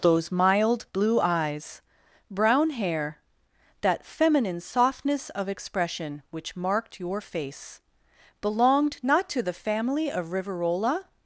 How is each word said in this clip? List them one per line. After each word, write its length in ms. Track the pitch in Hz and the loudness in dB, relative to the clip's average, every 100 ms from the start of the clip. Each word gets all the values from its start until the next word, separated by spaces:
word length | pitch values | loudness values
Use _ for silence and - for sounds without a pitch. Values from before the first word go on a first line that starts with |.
Those 300 | 175 165 165 | 6 4 2
mild 560 | 180 185 196 220 233 - | 2 4 4 2 0 -4
blue 280 | 190 214 226 | -2 2 2
eyes 640 | 180 170 151 147 - - _ _ _ _ _ | 2 0 0 -4 -10 -16 _ _ _ _ _
brown 400 | 190 220 262 320 | 0 2 4 2
hair 480 | 262 190 160 151 - _ _ _ _ _ _ | -2 -2 -2 -4 -8 _ _ _ _ _ _
that 240 | 196 - | -2 -2
feminine 540 | - - 320 294 214 175 | -6 0 4 4 2 -4
softness 720 | - 247 254 - 277 285 - | -4 2 2 2 -2 -2 -4
of 180 | - 196 | -6 -6
expression 760 | 196 - 196 170 - 156 147 _ | -6 -4 -2 -2 -4 -8 -8 _
which 240 | 160 160 | -10 -10
marked 440 | 180 185 208 226 - | -6 -2 -2 -4 -10
your 220 | 180 202 | -6 -6
face 600 | - 170 139 - - - _ _ _ _ - _ | -6 -6 -6 -10 -16 -18 _ _ _ _ -20 _
belonged 560 | 208 214 247 277 294 - | -4 4 4 6 2 0
not 260 | 247 311 370 | 2 2 2
to 140 | 269 | -2
the 160 | 180 175 | -2 -4
family 500 | - 214 233 285 311 | -4 -2 -2 -2 -2
of 220 | - 165 | -4 -4
Riverola! 760 | 185 190 180 170 175 220 339 - _ | -4 -4 -2 0 0 0 -2 -6 _